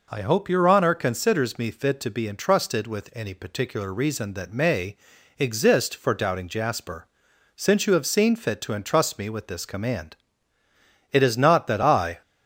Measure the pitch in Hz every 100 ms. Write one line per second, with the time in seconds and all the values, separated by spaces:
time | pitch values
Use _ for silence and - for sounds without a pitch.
0 | _ 107 98 190 196 180 175 196 170 165
1 | 131 113 233 185 120 - 117 - 139 139
2 | 123 104 107 101 - 190 - 117 110 104
3 | - 117 104 90 - - 123 113 98 95
4 | 151 135 104 95 87 113 170 117 92 -
5 | _ _ _ _ 135 110 196 165 - -
6 | - 110 101 92 90 110 113 113 - 82
7 | _ _ _ _ _ - - 202 - 175
8 | - - 220 226 - 104 - 104 101 160
9 | 151 - 104 110 - 85 - 98 117 110
10 | 78 - _ _ _ _ _ _ _ _
11 | _ 139 131 113 143 170 - 104 135 127
12 | 85 85 _ _